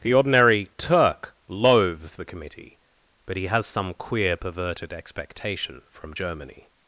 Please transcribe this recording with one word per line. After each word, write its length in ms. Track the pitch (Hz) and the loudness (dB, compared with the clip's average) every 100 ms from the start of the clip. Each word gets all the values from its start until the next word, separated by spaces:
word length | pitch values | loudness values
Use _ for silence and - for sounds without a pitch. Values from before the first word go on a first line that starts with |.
The 140 | 117 | 4
ordinary 520 | 127 139 131 120 107 95 - | 2 4 6 6 6 -2 -10
Turk 580 | - 170 113 - - _ - | 2 4 4 0 -14 _ -14
loathes 680 | 92 123 120 95 80 80 | 2 4 6 4 -2 -12
the 100 | - | -14
Committee, 540 | 82 90 76 - - _ _ _ _ _ - | -14 -12 -14 -16 -20 _ _ _ _ _ -10
but 100 | 95 | -6
he 80 | 92 | -2
has 200 | 113 - | -2 -2
some 260 | 110 95 | -6 -6
queer 420 | 87 - 117 95 | -10 -8 -2 -2
perverted 560 | 85 95 85 90 85 82 | -2 -6 -8 -8 -8 -10
expectation 920 | 85 - - 73 - 107 95 - 64 _ | -14 -14 -14 -14 -10 -8 -8 -10 -12 _
from 280 | - 80 | -18 -16
Germany. 560 | 78 90 78 67 - _ _ | -10 -8 -8 -14 -20 _ _